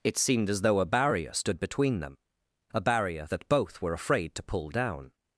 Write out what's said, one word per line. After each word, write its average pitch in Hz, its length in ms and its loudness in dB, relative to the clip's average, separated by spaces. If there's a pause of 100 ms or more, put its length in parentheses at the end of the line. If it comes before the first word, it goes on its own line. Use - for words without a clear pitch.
It 110 140 0
seemed 113 320 2
as 101 120 0
though 101 180 4
a 92 60 4
barrier 110 480 0
stood - 260 -2
between 127 400 0
them, 69 180 -8 (560)
a 110 80 0
barrier 92 480 0
that - 200 -6
both 135 320 2
were 85 120 0
afraid 85 420 -2
to - 80 -8
pull 78 260 -4
down. 80 420 -4 (260)